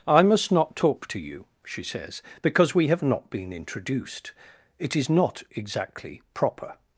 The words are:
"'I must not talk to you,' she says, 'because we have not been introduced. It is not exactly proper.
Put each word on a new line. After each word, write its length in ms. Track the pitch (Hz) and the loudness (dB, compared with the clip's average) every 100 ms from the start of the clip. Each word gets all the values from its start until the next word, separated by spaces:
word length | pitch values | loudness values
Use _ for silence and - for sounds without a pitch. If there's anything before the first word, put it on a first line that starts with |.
| - | 6
"'I 160 | 156 | 6
must 280 | 190 214 - | 6 4 4
not 240 | 175 151 | 2 2
talk 340 | - 165 131 - | 2 0 0 -8
to 100 | 101 | -10
you,' 280 | 73 71 - _ | -10 -14 -18 _
she 180 | - - | -14 -12
says, 380 | 87 - 78 - - - | -10 -10 -10 -14 -18 -4
'because 320 | 156 - 165 | 0 2 2
we 140 | 185 147 | 2 2
have 160 | 175 | 0
not 260 | 139 123 _ | 0 -2 _
been 220 | 104 92 | -10 -8
introduced. 800 | 87 80 - 98 135 - - - _ - _ _ _ | -12 -10 -10 -6 -6 -6 -14 -16 _ -20 _ _ _
It 180 | 151 | -4
is 140 | 156 127 | -4 2
not 340 | 160 165 - - | 2 2 -4 -14
exactly 720 | - 104 107 95 - - 73 _ | -12 -8 -8 -8 -12 -16 -16 _
proper. 440 | - 135 - - - _ | -2 -2 -2 -16 -18 _